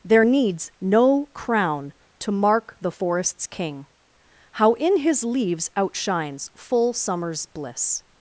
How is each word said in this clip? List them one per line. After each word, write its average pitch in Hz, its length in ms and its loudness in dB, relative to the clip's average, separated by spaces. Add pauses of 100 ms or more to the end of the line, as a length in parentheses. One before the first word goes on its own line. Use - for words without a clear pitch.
There 220 220 6
needs 233 560 0
no 254 540 4
crown 156 580 -2 (280)
to - 120 -4
mark 208 480 2
the 180 120 -2
forest's 180 580 -4
king; 147 400 -8 (680)
How 220 200 4
in 349 240 2
his 294 260 0
leaves 233 520 -2
outshines 170 800 -4
full 240 380 0
summer's 170 540 -6
bliss! - 560 -8 (180)